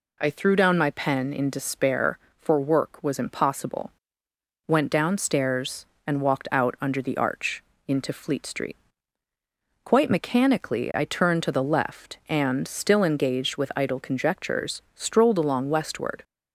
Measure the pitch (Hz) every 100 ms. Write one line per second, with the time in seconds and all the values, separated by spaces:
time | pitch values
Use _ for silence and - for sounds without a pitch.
0 | _ _ 151 - 196 196 190 175 147 -
1 | - 135 131 139 139 135 - - 135 127
2 | 73 - _ _ - 151 139 156 - -
3 | 147 135 123 - 143 - - - - _
4 | _ _ _ _ _ _ - 156 135 151
5 | 160 196 - 143 131 127 135 - - _
6 | - 143 139 135 - 139 123 - 139 135
7 | 131 - 117 - - - _ _ - 135
8 | - - - 143 - - - - _ _
9 | _ _ _ _ _ _ _ _ - 247
10 | 311 180 - 240 269 240 - 113 120 107
11 | 151 - 175 170 160 139 135 151 - -
12 | - - - 156 139 131 156 - - 208
13 | 180 147 135 127 131 - 139 - 139 131
14 | - 131 151 - - - - - _ _
15 | - 220 233 190 151 131 135 156 151 -
16 | - - - _ _